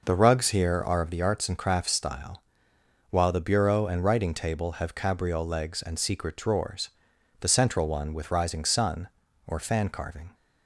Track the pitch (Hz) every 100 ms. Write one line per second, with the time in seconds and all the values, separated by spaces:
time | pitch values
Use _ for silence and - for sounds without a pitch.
0 | - 90 113 127 - 101 87 87 50 87
1 | 82 85 90 107 - 92 98 90 - -
2 | 80 - - - _ _ _ _ _ _
3 | _ 92 90 90 85 101 101 104 104 87
4 | 95 117 92 80 82 80 85 - 85 -
5 | 98 90 90 82 82 82 78 85 - 80
6 | - 98 82 - 113 101 - - - _
7 | _ _ _ _ - - 123 - 78 76
8 | 76 78 - 87 85 80 78 - 107 80
9 | 87 _ _ _ - 80 - 113 104 -
10 | - 76 82 _ _ _